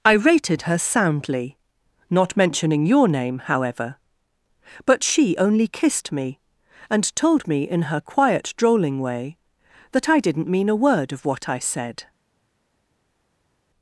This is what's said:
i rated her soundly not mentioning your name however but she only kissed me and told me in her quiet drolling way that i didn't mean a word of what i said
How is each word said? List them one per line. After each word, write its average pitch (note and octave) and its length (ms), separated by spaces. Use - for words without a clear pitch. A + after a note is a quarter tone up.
i G#3+ 100
rated G#3+ 500
her E3+ 160
soundly C#3+ 800
not F3+ 260
mentioning D#3+ 520
your C4 200
name B2+ 300
however B2+ 600
but C4 200
she A#3 340
only G#3+ 300
kissed - 440
me C3+ 280
and G#3+ 260
told D#4+ 300
me D3 180
in E3 280
her D3+ 80
quiet - 560
drolling F#3 460
way B2+ 340
that - 160
i D#4 140
didn't D#3 260
mean F#3+ 220
a G#3+ 120
word G3+ 300
of C#3 140
what C3+ 240
i B2+ 100
said A#2+ 460